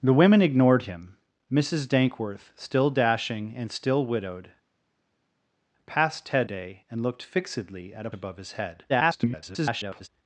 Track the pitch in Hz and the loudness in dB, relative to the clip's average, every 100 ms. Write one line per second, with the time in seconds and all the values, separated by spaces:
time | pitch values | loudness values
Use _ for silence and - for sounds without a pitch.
0 | 127 131 185 208 175 131 127 127 101 85 | 6 6 8 8 6 6 6 6 2 -12
1 | 90 _ _ _ _ 135 147 160 135 135 | -16 _ _ _ _ 0 0 -4 0 2
2 | 131 - 107 101 - _ - 135 143 131 | 2 -2 -10 -10 -20 _ -4 0 0 2
3 | 117 113 - 113 107 123 113 - 131 135 | 2 0 -4 -8 -8 -8 -10 -6 -2 -2
4 | 127 117 95 90 92 _ _ _ _ _ | -2 -4 -6 -12 -16 _ _ _ _ _
5 | _ _ _ _ _ _ _ _ - 147 | _ _ _ _ _ _ _ _ -6 0
6 | 156 - - 135 113 98 90 98 _ 113 | 0 -2 -4 -2 -2 -6 -12 -16 _ -6
7 | 123 120 - 185 180 - 87 95 90 110 | -6 -6 -6 -6 -6 -10 -10 -14 -14 -12
8 | 107 101 98 90 95 - 95 85 _ 131 | -12 -10 -12 -12 -14 -10 -10 -10 _ 2
9 | 160 - 120 123 - - 147 113 101 92 | 2 2 -2 -4 -10 -4 -4 -4 -8 -12
10 | 95 _ | -20 _